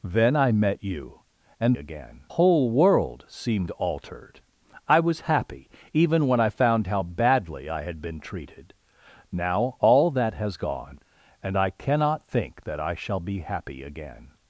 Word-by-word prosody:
Then 115 +7 +3
I 135 -4 +4
met 105 -2 +1
you, 95 -7 -8 0.4
and 120 +2 +3
again 75 - -14
whole 165 -8 +4
world 140 - +3
seemed 105 -7 -3
altered. - - -7 0.5
I - - +8
was 165 -1 0
happy 145 - -2 0.2
even 160 -2 +3
when 125 -2 +3
I 110 - +4
found 115 -2 +2
how 100 0 -1
badly 95 +1 0
I - - -5
had 85 -3 -9
been 80 -1 -9
treated. - - -13 0.6
Now 90 +9 -1
all 145 +7 +6
that 120 -4 0
has 105 -4 -5
gone, - - -7 0.4
and 95 0 -4
I 95 -1 +2
cannot 150 +8 0
think - - -5
that 75 - -7
I 85 +3 -3
shall 95 +2 -5
be 100 +2 -6
happy 70 -3 -8
again." 75 +1 -14
105 Hz, 155 wpm, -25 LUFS, 85-135 Hz, 0.6 s, I